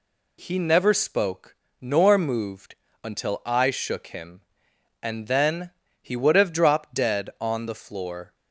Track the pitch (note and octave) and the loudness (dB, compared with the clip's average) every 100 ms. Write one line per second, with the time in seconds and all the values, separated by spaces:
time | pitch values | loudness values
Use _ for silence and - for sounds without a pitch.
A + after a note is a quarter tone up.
0 | _ _ _ _ - F#3 E3 D#3+ F#3+ G3+ | _ _ _ _ -6 -4 2 4 4 2
1 | - A#2+ G2+ F#2+ - _ _ _ B2+ D3 | 0 -2 -2 -4 -18 _ _ _ 0 4
2 | G3 G3+ D#3 A#2+ G2+ G2 - - _ _ | 6 4 2 -2 -4 -8 -16 -20 _ _
3 | A#2 G#2 A2 G2+ A#2+ B2 C3 - - F#2+ | -10 -6 -4 -4 -2 0 0 -2 -6 -8
4 | - F#2 E2+ F#2 _ _ _ _ _ _ | -8 -14 -14 -18 _ _ _ _ _ _
5 | A#2 A2+ A2 C3 D3 E3+ F3 _ _ _ | -8 -8 -2 0 0 -2 -12 _ _ _
6 | - B2 C#3 E3+ F#3+ D#3+ D#3+ D3+ - - | -10 0 4 4 2 2 2 2 -2 -2
7 | A#2+ G#2 G2+ _ A2+ A2+ A#2 A2 - G2+ | 0 0 -4 _ -4 -4 -6 -10 -10 -8
8 | F#2 F2 F2 _ _ | -6 -8 -14 _ _